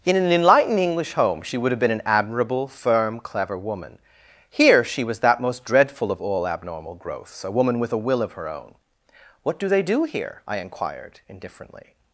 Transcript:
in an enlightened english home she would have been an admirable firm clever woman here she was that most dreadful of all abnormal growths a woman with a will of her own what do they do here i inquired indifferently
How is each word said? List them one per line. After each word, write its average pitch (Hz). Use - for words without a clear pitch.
in -
an 185
enlightened 196
english 170
home 98
she -
would 123
have 120
been 117
an 110
admirable 113
firm 113
clever 98
woman 95
here 214
she -
was 113
that -
most 123
dreadful 123
of 87
all 92
abnormal 85
growths -
a 95
woman 120
with 117
a 117
will 120
of 104
her 82
own 71
what 165
do 196
they 196
do 220
here 104
i 104
inquired 80
indifferently -